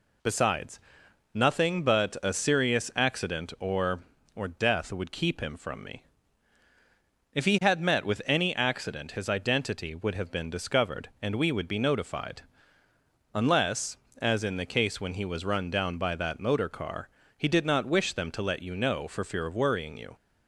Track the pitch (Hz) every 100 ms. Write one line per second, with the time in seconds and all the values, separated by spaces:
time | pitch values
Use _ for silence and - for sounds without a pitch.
0 | _ _ 113 - 117 85 - - - -
1 | - _ _ 107 131 - 165 180 139 110
2 | 104 - 98 92 - 143 127 120 - 120
3 | 131 - 120 82 82 - 95 95 92 87
4 | - _ _ - 95 85 117 98 - 92
5 | 92 - 170 - 76 73 - 57 50 -
6 | _ _ _ _ _ _ _ _ _ _
7 | _ _ _ 143 185 202 190 175 175 135
8 | 98 104 - 151 180 - 127 123 - -
9 | - - 98 98 120 131 135 104 82 80
10 | 107 92 87 87 82 87 - 131 104 65
11 | - _ 104 107 165 117 85 101 135 131
12 | 82 71 - - - _ _ _ _ _
13 | _ _ _ 107 120 165 90 113 - -
14 | _ - 117 113 104 92 87 127 107 -
15 | 92 90 98 85 95 101 90 98 92 85
16 | 90 85 85 - 104 139 90 - 76 -
17 | - _ _ _ 151 170 156 143 117 180
18 | - - 82 - 98 90 92 90 131 82
19 | - - 95 90 82 98 139 104 78 64
20 | 52 - _ _